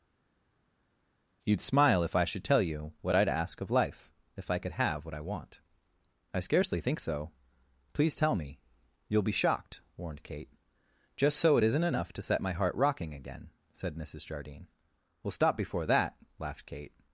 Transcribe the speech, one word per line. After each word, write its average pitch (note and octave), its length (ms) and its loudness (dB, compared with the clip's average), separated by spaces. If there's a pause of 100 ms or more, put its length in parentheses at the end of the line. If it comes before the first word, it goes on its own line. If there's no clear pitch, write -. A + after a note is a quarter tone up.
(1400)
You'd G#2 160 4
smile C3+ 420 4
if E2+ 120 -2
I F2 100 4
should - 200 -6
tell C3+ 160 4
you D2+ 400 -2
what F2 140 0
I'd F#2+ 140 4
ask E2 320 -2
of F#2+ 100 -6
life, A2+ 420 -2 (240)
if - 140 -10
I F2+ 80 0
could F2 140 -6
have E2 340 -2
what E2+ 80 -8
I D2+ 60 -8
want." E2+ 380 -8 (760)
"I F#2+ 40 0
scarcely D#3+ 420 2
think C#3+ 180 -2
so. D2+ 320 -4 (640)
Please D3+ 200 2
tell D#3 200 2
me." C#2+ 260 -6 (480)
"You'll G#2+ 140 4
be G3 180 0
shocked," - 400 -2 (160)
warned D#2+ 260 -8
Kate. D2+ 300 -10 (640)
"Just D3 220 2
so D3+ 180 6
it A2 80 6
isn't B2+ 200 4
enough B2 300 0
to G#2+ 80 -6
set - 200 0
my F#2 100 0
heart F#2 240 0
rocking A2 380 -2
again," C2 380 -12 (200)
said E2 240 -6
Missus D#2 300 -8
Jardine. D2 420 -10 (560)
"We'll G2+ 80 -2
stop - 240 2
before F2+ 300 -2
that," G#2+ 320 2 (220)
laughed D2+ 260 -8
Kate. D2 260 -12 (220)